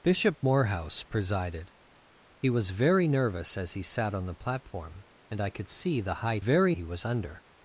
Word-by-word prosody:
Bishop 185 0 +4
Morehouse 110 - +1
presided. 95 -4 -3 0.7
He 130 - +3
was 120 -6 +1
very 165 - +4
nervous 120 - +1
as 90 -3 -4
he 95 - -7
sat 105 +3 0
on 95 -2 -4
the 90 - -7
platform, 95 -6 -8 0.2
and 110 - -7
I 100 -1 -2
could 105 -1 -9
see 160 -10 +1
the 95 -2 -3
high 115 -2 0
very 165 - +4
he 170 - -2
was 85 +1 -5
under. 120 -2 -5
105 Hz, 180 wpm, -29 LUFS, 90-130 Hz, 0.7 s, Bishop